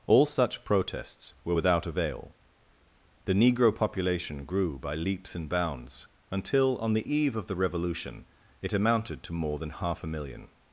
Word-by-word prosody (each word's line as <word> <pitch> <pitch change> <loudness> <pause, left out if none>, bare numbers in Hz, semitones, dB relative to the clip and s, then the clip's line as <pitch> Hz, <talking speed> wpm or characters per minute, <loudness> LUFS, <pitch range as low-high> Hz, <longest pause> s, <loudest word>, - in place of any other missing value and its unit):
All - - +8
such - - +2
protests - - -1
were 85 - 0
without 85 0 +3
avail. - - -3 0.9
The 95 - +2
negro 120 +1 +6
population 90 -9 -1
grew 90 -3 -1
by 70 +3 -5
leaps 95 +4 -3
and 80 -3 -6
bounds, 75 -9 -3 0.2
until 130 +7 +3
on 115 -1 0
the 110 +6 -1
eve 150 -4 +2
of 110 -5 -4
the 100 - -3
Revolution 85 -2 -2 0.4
it - - -4
amounted 115 +3 +1
to - - -8
more 75 -3 -2
than 80 - -6
half 85 +2 -4
a - - -5
million. 75 -5 -8
90 Hz, 160 wpm, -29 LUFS, 80-110 Hz, 0.9 s, All